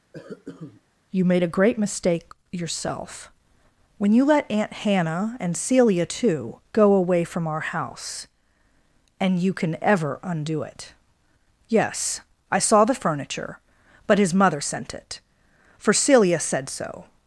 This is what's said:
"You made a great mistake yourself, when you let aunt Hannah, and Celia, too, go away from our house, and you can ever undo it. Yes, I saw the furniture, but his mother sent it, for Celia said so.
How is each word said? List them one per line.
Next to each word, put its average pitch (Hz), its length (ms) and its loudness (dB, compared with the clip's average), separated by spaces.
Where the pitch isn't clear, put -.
"You 185 120 2
made 180 180 4
a 175 60 0
great 202 300 2
mistake 185 540 -2
yourself, - 760 -8
when 202 160 2
you 254 100 6
let 294 260 2
aunt 208 220 -2
Hannah, 196 680 -2
and 175 180 -4
Celia, 220 480 2
too, 151 500 -2
go 208 220 6
away 175 320 2
from 170 200 -6
our 156 140 -4
house, - 680 -8
and 185 220 0
you 190 100 0
can 165 300 -4
ever 160 420 0
undo 156 380 -6
it. - 320 -16
Yes, - 540 -2
I 185 100 0
saw 214 260 4
the 254 80 0
furniture, - 640 -6
but - 120 4
his 160 140 2
mother 180 300 2
sent - 340 -8
it, - 260 -16
for 214 120 2
Celia 196 460 4
said 139 320 -4
so. - 380 -12